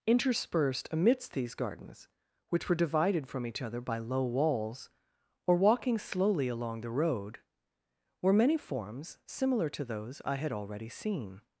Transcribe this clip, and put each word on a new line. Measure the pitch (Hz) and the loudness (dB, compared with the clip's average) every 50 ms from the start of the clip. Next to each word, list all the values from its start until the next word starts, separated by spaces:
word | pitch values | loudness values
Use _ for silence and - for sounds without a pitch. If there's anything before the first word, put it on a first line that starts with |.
| _ | _
Interspersed | - 240 240 - 269 233 - - - - 165 147 135 127 - - - | 4 2 4 4 2 0 0 -4 -2 0 2 2 2 0 -2 -6 -4
amidst | 160 160 175 220 262 254 - - - | -2 4 4 4 4 4 -2 -6 -4
these | 139 123 117 - | -4 -4 -4 -4
gardens, | - 131 104 92 - 87 85 - - - _ _ _ _ _ _ _ _ _ | -4 -4 -4 -4 -8 -12 -14 -14 -18 -20 _ _ _ _ _ _ _ _ _
which | - 165 - | -2 -2 2
were | - 175 | 0 2
divided | 151 170 147 156 151 165 196 196 165 135 | 2 2 2 2 2 2 4 2 0 -2
from | - - 131 120 | -2 -6 -4 -4
each | 120 107 - | -4 -4 -4
other | 123 113 110 120 | -6 -4 -4 -6
by | 123 127 117 117 | -4 -4 -4 -4
low | 113 113 131 131 131 | -2 -2 0 0 0
walls, | 123 120 131 151 160 135 110 107 110 117 - - - _ _ _ _ _ _ _ _ _ _ _ | 2 2 2 2 2 2 0 -2 -4 -6 -10 -14 -20 _ _ _ _ _ _ _ _ _ _ _
or | - 180 | 2 4
walking | 175 190 202 233 247 - 262 233 214 | 6 6 4 4 4 2 0 0 0
slowly | - - - 185 185 214 202 160 135 | -2 -4 -2 2 2 2 2 2 0
along | 123 120 117 120 117 113 113 | 0 0 -2 -2 -4 -4 -6
the | 110 117 | -6 -4
road, | 113 131 160 170 131 104 98 104 113 - _ _ _ _ _ _ _ _ _ _ _ _ _ _ _ _ | 0 0 2 2 0 0 -4 -6 -10 -14 _ _ _ _ _ _ _ _ _ _ _ _ _ _ _ _
were | - 190 196 | 2 4 6
many | 208 233 277 320 | 6 6 4 2
forms | 302 - - 143 120 98 101 113 135 160 - - _ _ | 0 -2 -4 -4 -4 -4 -4 -8 -10 -10 -12 -16 _ _
similar | - - - 262 262 262 226 175 143 | -16 -6 -2 0 0 2 2 0 0
to | - - 139 | -2 -4 -6
those | 113 113 107 107 117 147 - - | -4 -4 -6 -4 -8 -10 -6 -4
I | - 139 | -4 -2
had | 131 151 151 | -2 -2 -2
already | 123 104 104 101 104 104 113 117 | -2 -2 -4 -6 -6 -8 -8 -10
seen. | - - - 214 208 151 113 95 98 98 _ _ _ _ | -10 -6 -4 -4 -2 -2 -4 -6 -10 -14 _ _ _ _